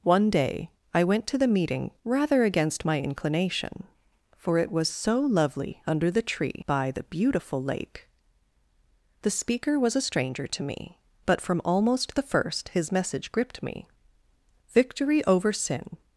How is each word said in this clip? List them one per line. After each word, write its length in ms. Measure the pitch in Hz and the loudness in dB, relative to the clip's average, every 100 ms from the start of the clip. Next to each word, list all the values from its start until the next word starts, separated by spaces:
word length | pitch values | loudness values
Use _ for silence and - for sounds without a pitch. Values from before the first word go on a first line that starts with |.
One 260 | 170 185 214 | 6 4 4
day 420 | 190 131 - 170 _ _ | 2 0 -4 -10 _ _
I 100 | 170 | 0
went 240 | 175 208 - | 2 2 0
to 100 | 262 | 0
the 100 | 262 | 2
meeting 440 | 202 165 131 131 _ | 2 0 -2 -6 _
rather 400 | 226 269 302 269 | -4 0 2 4
against 400 | 220 180 156 - | 4 2 0 0
my 160 | 160 151 | -2 0
inclination, 840 | 143 139 151 160 185 - - - - _ _ _ _ | -2 -4 -2 0 0 -2 -8 -12 -18 _ _ _ _
for 220 | _ - 165 | _ 0 0
it 140 | 165 | 2
was 180 | 160 160 | 0 -2
so 300 | - - 240 | -2 0 2
lovely 600 | 285 190 147 135 - - - | 2 4 2 0 -8 -8 -4
under 240 | 156 170 | 0 2
the 120 | 202 | 0
tree 400 | 226 - 151 - | -2 -4 -4 -4
by 260 | - 143 135 | -4 -2 -2
the 120 | 131 | -6
beautiful 600 | - 160 247 190 - 135 | -8 -2 0 0 -2 -6
lake. 460 | 135 - - - _ _ _ _ _ _ _ _ _ _ _ _ | -4 -6 -8 -14 _ _ _ _ _ _ _ _ _ _ _ _
The 80 | 214 | -4
speaker 480 | - - 240 - 294 | -2 -2 -2 0 2
was 180 | 233 269 | 2 0
a 60 | |
stranger 460 | - 156 131 127 135 | -2 -2 -2 -4 -8
to 160 | - | -6
me, 360 | 143 - - - _ _ - | -6 -8 -12 -18 _ _ 0
but 140 | 175 | 0
from 200 | - 175 | 2 0
almost 500 | - 185 220 254 - | 2 2 4 2 0
the 80 | - | -4
first 480 | - 151 160 - - | 0 0 0 -6 -4
his 220 | 180 160 | -4 0
message 400 | 185 185 - - | -2 -2 -6 -4
gripped 300 | 220 247 - | -4 -4 -6
me. 240 | - - - _ _ _ _ _ _ _ _ | -10 -10 -16 _ _ _ _ _ _ _ _
Victory 540 | 233 254 - 285 302 | 2 2 -2 0 2
over 280 | - 185 214 | 4 2 2
Sin! 460 | 208 - 120 - - _ | -2 -4 -6 -6 -16 _